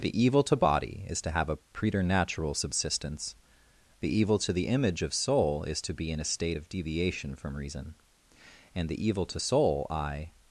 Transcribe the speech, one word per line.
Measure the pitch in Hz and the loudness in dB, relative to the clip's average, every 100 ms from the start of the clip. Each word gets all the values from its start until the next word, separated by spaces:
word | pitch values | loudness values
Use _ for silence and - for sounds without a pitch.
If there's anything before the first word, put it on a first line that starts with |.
The | - 104 | 0 2
evil | 123 139 | 4 4
to | 143 | 4
body | 135 80 73 57 - 95 | 4 4 4 0 -10 -8
is | 85 | -6
to | 82 | -2
have | 80 78 | 0 0
a | 76 | -2
preternatural | _ - 107 98 90 95 90 - 78 | _ -2 0 2 4 4 2 0 -2
subsistence; | 71 76 - - - 73 76 - - _ _ _ _ _ _ | -2 -2 -2 -2 -4 -6 -8 -10 -14 _ _ _ _ _ _
the | 80 | 0
evil | 98 104 104 | 2 4 2
to | - | 2
the | 90 | 0
image | - 127 120 82 | 2 2 2 0
of | 78 | -2
soul | - - 139 78 73 | -2 2 4 4 0
is | 80 76 | -4 -6
to | - | -6
be | - 80 | -4 -2
in | 78 | -2
a | |
state | 76 - 85 | -4 -2 -2
of | 78 78 | -2 -4
deviation | 92 80 80 92 - 71 | -6 -2 0 0 0 -8
from | 67 73 71 | -8 -8 -8
reason; | 71 69 80 80 _ _ _ - - - - | -8 -8 -12 -16 _ _ _ -20 -20 -20 -10
and | 92 80 | -4 -4
the | - | 0
evil | 107 98 85 | 0 0 -2
to | - | -4
soul | - 135 120 69 67 | 0 4 4 2 -2
i. | 78 73 71 80 - _ | -2 -2 -4 -8 -14 _